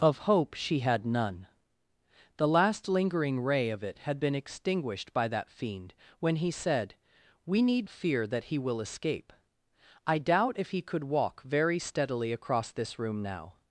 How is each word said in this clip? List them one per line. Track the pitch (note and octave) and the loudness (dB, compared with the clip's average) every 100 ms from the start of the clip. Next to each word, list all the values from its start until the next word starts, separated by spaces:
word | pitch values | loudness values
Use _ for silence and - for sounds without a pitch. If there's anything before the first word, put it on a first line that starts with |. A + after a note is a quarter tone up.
Of | D#3 C#3 | 6 4
hope | - G3+ C#3+ | 4 4 2
she | - - D3 | -4 -2 0
had | B2+ A#2 | 2 2
none. | A#2 A#2+ G#2+ F2+ F#2 _ _ _ _ _ _ - - - | 2 0 0 -4 -16 _ _ _ _ _ _ -20 -20 0
The | D3+ | 4
last | E3 G3 G#3+ - | 6 4 2 0
lingering | F#3 F#3+ E3+ C#3+ C3 | 2 2 0 0 0
ray | B2+ C#3 A#2 | 2 2 0
of | G#2 | -2
it | G2+ - | -6 -6
had | - C#3+ | -6 -2
been | C#3+ | 0
extinguished | C#3 - - F#3 F#3 C3 F#2+ - | -2 -6 -6 -2 -2 -2 -6 -4
by | C3 A#2 | -2 0
that | A2 - | -2 -6
fiend | - A#2+ G2 F2+ - - _ | -6 -6 -6 -12 -20 -20 _
when | E3 D#3+ | -2 0
he | F3 | -2
said, | - F3+ C3+ G2+ - _ _ _ _ | -2 0 0 -2 -12 _ _ _ _
"We | - G3+ | 0 2
need | B3 B3 G3+ | 4 2 -2
fear | - F3 C3 A2 | -4 0 0 0
that | A#2+ - | -4 -2
he | D3+ | -2
will | C3 A#2 | -2 -4
escape. | G#2 - D#3+ A#2 - - _ _ _ _ - - - | -6 -4 -4 -4 -8 -20 _ _ _ _ -20 -8 -2
I | D#3+ | 0
doubt | D3 F3 B3 A#3 | 2 2 2 -2
if | F#3 | -4
he | F#3 | -4
could | - E3 C#3 | -2 -6 0
walk | D3 G#2 - | 0 0 -4
very | C3 C#3+ E3 E3+ | -2 2 2 0
steadily | - - C3+ B2 A2+ | -2 -2 -2 0 -2
across | A#2 - A#2+ A2 | -4 0 -2 -2
this | - A2 - | -6 -6 -4
room | A2+ G#2+ | -4 -4
now." | G2+ F#2 D#2+ - _ | -4 -6 -10 -20 _